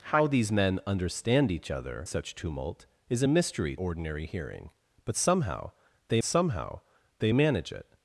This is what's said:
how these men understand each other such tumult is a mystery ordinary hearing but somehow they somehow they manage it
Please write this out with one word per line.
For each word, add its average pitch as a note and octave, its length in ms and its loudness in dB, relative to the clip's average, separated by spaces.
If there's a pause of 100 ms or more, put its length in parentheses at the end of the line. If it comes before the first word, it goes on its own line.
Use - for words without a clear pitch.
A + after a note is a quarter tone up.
how D3+ 240 2
these A#2+ 240 2
men G2 340 4
understand G2 640 2
each E2 200 -4
other C2 360 -6
such - 300 -6
tumult C#2+ 520 -8 (220)
is B2 140 0
a C3+ 60 4
mystery C#3 520 2
ordinary D#2+ 480 -4
hearing A1+ 440 -10 (320)
but - 120 -4
somehow B2+ 560 0 (380)
they A2+ 120 2
somehow B2 580 0 (400)
they A2 120 4
manage C3 400 2
it - 160 -12 (160)